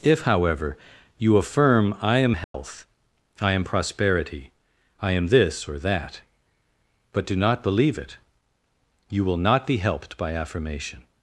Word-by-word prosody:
If, 155 +2 +4
however, 85 - 0 0.4
you 110 -1 +5
affirm, 115 - +3
"I 110 +4 +3
am 130 -3 +4
health; - - -8 0.6
I 100 -1 +3
am 95 -2 0
prosperity; 90 -6 -2 0.5
I 95 -2 -1
am 90 -1 0
this - - +3
or 75 -1 -8
that," - - -3 0.9
but - - -2
do - - -3
not 115 +6 +1
believe 120 +10 +2
it, - - -13 0.9
you 100 0 -1
will 90 -2 -1
not 130 +10 +3
be 135 -3 0
helped 100 -11 -4
by 80 +1 -5
affirmation. 80 -5 -8
100 Hz, 145 wpm, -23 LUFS, 85-115 Hz, 0.9 s, you